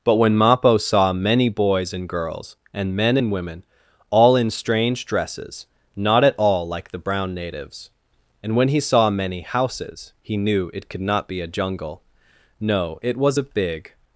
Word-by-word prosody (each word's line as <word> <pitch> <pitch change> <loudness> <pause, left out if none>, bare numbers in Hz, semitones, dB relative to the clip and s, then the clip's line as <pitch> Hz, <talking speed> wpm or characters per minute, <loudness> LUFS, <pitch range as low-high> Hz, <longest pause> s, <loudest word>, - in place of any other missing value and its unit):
But - - +4
when 110 -1 +4
Mappo 115 0 +5
saw 95 -3 +2
many 110 +7 +2
boys 100 -4 0
and 90 -1 -8
girls, 85 -2 -7 0.2
and 95 -2 -4
men 115 +5 +3
and 125 -6 +1
women, 90 -2 -6 0.5
all 120 +4 +7
in 115 -3 +1
strange 115 +3 -1
dresses, - - -6 0.3
not 105 +5 +3
at 140 - +6
all 100 -5 +2
like 85 0 -9
the 90 - -9
brown 95 +1 -4
natives, 85 -1 -11 0.5
and 110 +1 -4
when 130 +2 +4
he 150 +2 +2
saw 120 -7 +3
many 95 -2 -4
houses, 125 +9 -5
he 110 - -6
knew 100 -4 -1
it - - -11
could - - -10
not 100 +1 -1
be 90 -1 -7
a 85 - -7
jungle. 95 +1 -6 0.6
No, 95 -7 -2
it 125 +1 -3
was 140 +1 +1
a 140 - +1
big 90 - -5
105 Hz, 180 wpm, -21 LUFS, 95-115 Hz, 0.6 s, all